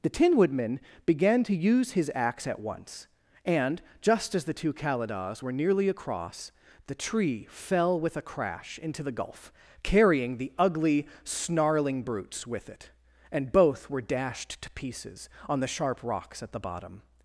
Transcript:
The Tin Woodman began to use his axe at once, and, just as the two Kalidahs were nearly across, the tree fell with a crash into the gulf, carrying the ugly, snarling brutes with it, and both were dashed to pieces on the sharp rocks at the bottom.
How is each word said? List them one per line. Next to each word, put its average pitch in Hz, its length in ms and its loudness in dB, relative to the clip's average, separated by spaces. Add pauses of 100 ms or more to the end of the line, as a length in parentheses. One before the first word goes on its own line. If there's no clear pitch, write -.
The 240 60 2
Tin 339 260 6
Woodman 135 440 2 (260)
began 190 380 4
to 208 120 0
use 226 360 4
his 160 240 0
axe 120 320 -2
at 120 120 -4
once, - 480 -10 (380)
and, 156 360 0 (200)
just - 320 2
as 175 120 -2
the 160 80 -4
two 156 200 -2
Kalidahs 110 680 -4
were 127 100 -6
nearly 190 380 2
across, 95 640 -6 (340)
the 135 80 -8
tree 156 560 -2
fell 180 480 0
with 160 180 -2
a 147 60 -6
crash - 560 -6
into 160 240 -6
the 139 80 -4
gulf, - 400 -8 (320)
carrying 147 540 4
the 131 200 -6
ugly, 156 500 2 (180)
snarling 151 760 0
brutes 113 440 -6
with 117 220 -8
it, - 220 -18 (400)
and 135 220 -2
both 160 380 6
were 135 100 -2
dashed 127 600 -6
to - 100 -14
pieces - 580 -12 (200)
on 143 120 0
the 131 60 -2
sharp 131 360 -2
rocks 110 400 -4
at 110 80 -12
the 117 80 -8
bottom. 90 440 -10 (220)